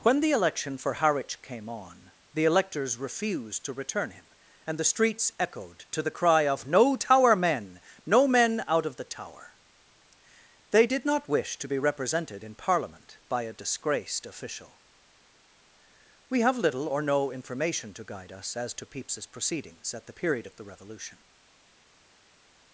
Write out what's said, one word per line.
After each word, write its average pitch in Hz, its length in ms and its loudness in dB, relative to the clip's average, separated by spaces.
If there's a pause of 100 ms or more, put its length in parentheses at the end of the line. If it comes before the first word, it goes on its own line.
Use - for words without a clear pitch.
When 269 180 4
the 311 100 2
election 160 480 0
for 135 140 -2
Harwich 147 500 0
came 113 260 -12
on, 95 420 -14 (220)
the 156 100 0
electors 156 540 0
refused 131 680 -6
to 139 80 -6
return 135 360 -6
him, 92 160 -18 (400)
and 160 140 -4
the 160 100 2
streets 220 500 0
echoed 101 520 -8
to 156 100 -4
the 151 160 -4
cry 160 300 4
of 139 180 0
"No 220 300 6
Tower 254 400 6
men, 123 440 0 (240)
no 240 240 6
men 233 400 4
out 160 200 2
of 131 80 -6
the - 80 -8
Tower!" - 560 -14 (1120)
They 226 160 6
did 247 180 -4
not 294 220 0
wish 143 320 -2
to - 80 -10
be 139 120 -2
represented 135 640 -2
in 110 100 -14
parliament 131 640 -4 (100)
by 123 140 -2
a 113 120 -8
disgraced 113 760 -4
official. - 540 -14 (1500)
We 254 120 2
have 254 180 2
little 147 280 2
or 143 140 0
no 139 300 2
information 131 640 -6
to 113 80 -12
guide 92 280 -12
us 95 240 -10
as 120 200 -6
to - 100 -12
Pepys's - 400 -10
proceedings 120 680 -8
at 110 100 -14
the 120 80 -18
period 139 320 -2
of - 120 -18
the 107 80 -14
Revolution. 98 580 -16 (1500)